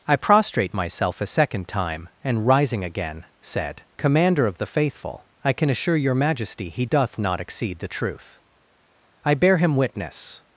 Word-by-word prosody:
I 145 - +6
prostrate 205 - +4
myself 90 -4 -2
a - - 0
second 95 -3 +1
time, 85 -4 -4
and 120 -4 -1
rising 130 -6 +4
again, 80 -3 -7 0.2
said, - - -5
"Commander 155 0 +4
of 100 -5 -3
the - - -3
faithful, 150 -2 -3 0.2
I 135 - +3
can 155 0 0
assure 160 +6 +2
your 135 -3 +1
majesty 125 - -1
he 125 +10 -3
doth 125 -1 0
not 95 -4 -1
exceed 95 -8 -4
the - - -7
truth. - - -6 0.8
I 145 - +4
bear 185 +5 +5
him 165 -4 +3
witness. 130 -2 -3
130 Hz, 165 wpm, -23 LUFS, 95-145 Hz, 0.8 s, I